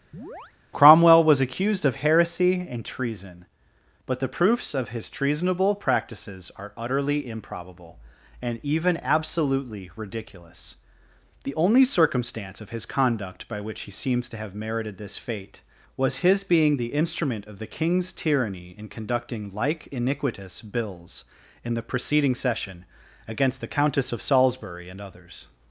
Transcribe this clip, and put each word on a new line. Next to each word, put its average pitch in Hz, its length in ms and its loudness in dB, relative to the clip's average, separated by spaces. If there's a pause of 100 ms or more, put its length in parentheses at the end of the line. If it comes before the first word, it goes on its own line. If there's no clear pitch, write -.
(760)
Cromwell 165 480 10
was 147 180 4
accused 190 440 -2
of 131 100 2
heresy 170 720 2
and 120 160 -6
treason: 95 600 -6 (640)
but 127 120 -2
the 135 80 0
proofs 202 480 0
of 127 140 -2
his 117 200 -6
treasonable 180 680 0
practices 110 800 -4
are 104 200 -10
utterly 139 520 -2
improbable, 90 720 -10 (440)
and 120 180 -2
even 160 360 0
absolutely 135 1000 0
ridiculous.[] 98 800 -8 (680)
The 135 100 -4
only 214 300 6
circumstance 120 760 0
of 104 100 -12
his 113 160 -4
conduct 113 600 -2
by 104 140 -6
which 104 220 -6
he 104 100 -10
seems 123 380 -2
to 113 60 -6
have 104 160 -8
merited 110 440 -4
this 101 200 -10
fate, 104 440 -8 (360)
was 131 300 0
his 196 160 4
being 156 340 4
the 120 160 -4
instrument 143 540 0
of 101 140 -12
the 110 100 -8
king's 175 400 0
tyranny 101 680 -2
in 104 100 -10
conducting 110 640 -4
like 123 360 -2
iniquitous 120 720 -2
bills, 101 640 -6 (400)
in 117 80 0
the 113 80 -2
preceding 143 520 2
session, 98 520 -4 (420)
against 127 320 0
the 113 80 -6
countess 147 420 2
of 113 120 -4
Salisbury 113 680 2
and 95 140 -10
others. 90 460 -14 (220)